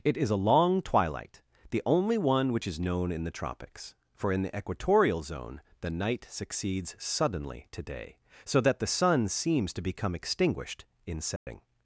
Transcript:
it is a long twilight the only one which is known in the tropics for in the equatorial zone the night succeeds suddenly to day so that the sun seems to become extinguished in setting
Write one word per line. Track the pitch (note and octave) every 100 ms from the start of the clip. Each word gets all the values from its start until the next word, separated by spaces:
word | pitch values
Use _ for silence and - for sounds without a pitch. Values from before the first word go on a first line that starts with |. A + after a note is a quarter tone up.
it | D3+ D3
is | A#2+
a |
long | G#2 G2+ C#3 F3 F#3
twilight | - A2+ E2+ C2+ G#1+ - _ _ -
the | A2+
only | - E3 G3+ A#3
one | D3+ C3 C3
which | A2+
is | G2+ D#2+
known | F2+ F2+ F2+
in | E2
the | E2 -
tropics | C2+ - - - - _ _
for | _ G2+
in | F#2+
the | F#2+ G2+
equatorial | - F#2 - G#3 E3+ E2
zone | C#2+ D2+ A#1 C#2 _ _
the | F2
night | E2 G#2 B2 -
succeeds | - G2+ - G2+ F#2+ F2 -
suddenly | - - D3+ E2+ C#2+ A#1+ -
to | -
day | D#2 C2 G1+ - _ -
so | - C#3
that | B2+ B2
the | -
sun | - F3+ D3+ G#2
seems | - E3 D#3 F#2+
to | -
become | F2+ - G2+
extinguished | E2+ - - F#3 D2 B1+ - - _
in | - D#2+
setting | - F#2+ - G#1+ _ _